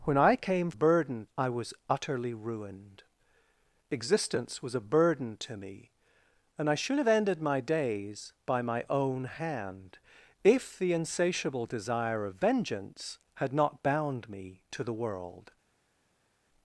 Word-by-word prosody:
When 150 -3 +2
I 145 - +9
came 185 -7 0
burden 150 - +3
I 130 -2 +1
was 120 -2 -5
utterly 125 -4 -2
ruined. 105 -3 -10 0.9
Existence 120 - 0
was 130 -2 -6
a 130 - -1
burden 135 - +3
to 115 - -8
me, 100 +5 -15 0.7
and 150 -1 0
I 150 - +4
should 270 - 0
have 295 - +1
ended 210 -6 +4
my 140 -3 +1
days 105 -9 -3
by 125 -2 +1
my 120 0 -2
own 135 -2 0
hand, 110 - -7 0.5
if 255 +1 +5
the 185 -2 +1
insatiable 165 - 0
desire 115 -2 -2
of 95 -2 -9
vengeance 195 - -1 0.2
had 135 0 -3
not 150 0 +2
bound 140 -4 0
me 95 -2 -14
to - - -5
the 120 - -4
world. 95 -6 -7
130 Hz, 135 wpm, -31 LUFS, 110-155 Hz, 0.9 s, I